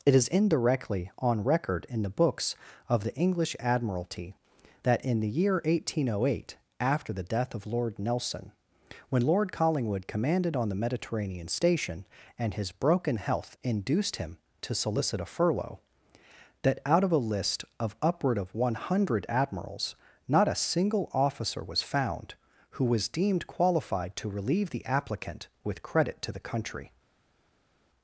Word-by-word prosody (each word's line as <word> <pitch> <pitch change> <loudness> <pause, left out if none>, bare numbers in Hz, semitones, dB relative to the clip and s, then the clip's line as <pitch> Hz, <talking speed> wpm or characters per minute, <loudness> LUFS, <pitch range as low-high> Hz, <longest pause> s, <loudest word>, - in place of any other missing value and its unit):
It 140 - +8
is 125 -3 +7
indirectly 130 - +2
on 120 -5 +2
record 160 +6 +1
in 115 -4 -3
the 100 - -2
books 160 - +2 0.3
of 120 -4 +2
the 115 - -3
English 170 -1 +1
Admiralty, 100 -7 -2 0.5
that 120 -1 +3
in 125 -4 +1
the 110 -1 0
year 185 - +2
eighteen 160 -3 +1
oh 110 +2 +1
eight, 135 -4 -2 0.2
after 140 +5 +1
the 95 - -5
death 115 +8 -2
of 105 -2 -8
Lord 115 -1 -2
Nelson, 120 +4 -3 0.6
when 125 -2 +3
Lord 185 +6 +3
Collingwood 120 - 0
commanded 165 - 0
on 120 -4 +1
the 100 - -3
Mediterranean 105 -6 -4
station, 145 - +1 0.3
and 115 -3 -2
his 100 -4 -4
broken 145 - +2
health 100 - -3
induced 130 - 0
him 80 0 -8 0.2
to - - -4
solicit - - 0
a - - -4
furlough, - - 0 0.8
that 135 - +3
out 165 +6 +6
of 190 - +3
a 150 -7 +4
list 105 -4 0
of 110 -2 -4
upward 155 -7 +2
of 95 -1 -5
one 120 0 +1
hundred 180 - +1
admirals, 120 -8 -2 0.3
not - - +6
a - - +1
single 195 +3 +1
officer 135 -5 0
was - - 0
found - - -2 0.4
who 130 - 0
was 115 -4 +2
deemed 185 +1 +1
qualified 140 - 0
to 110 - -4
relieve 135 - 0
the 120 - -7
applicant - - -3 0.2
with - - -5
credit - - +1
to - - -4
the - - -10
country. - - -6
125 Hz, 155 wpm, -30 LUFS, 105-160 Hz, 0.8 s, It